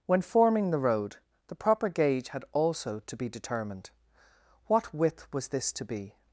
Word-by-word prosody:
When 185 0 +4
forming 225 -2 +5
the 155 - +1
road, 110 -6 0 0.3
the - - -11
proper 220 0 +3
gauge 145 -9 +1
had 135 - -8
also 155 -8 0
to 105 - -11
be 125 -2 -5
determined. 110 -5 -7 0.8
What 225 -3 +2
width 160 +1 0
was 135 -1 -4
this 135 -3 -1
to - - -6
be? 105 -2 -9
140 Hz, 170 wpm, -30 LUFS, 115-185 Hz, 0.8 s, forming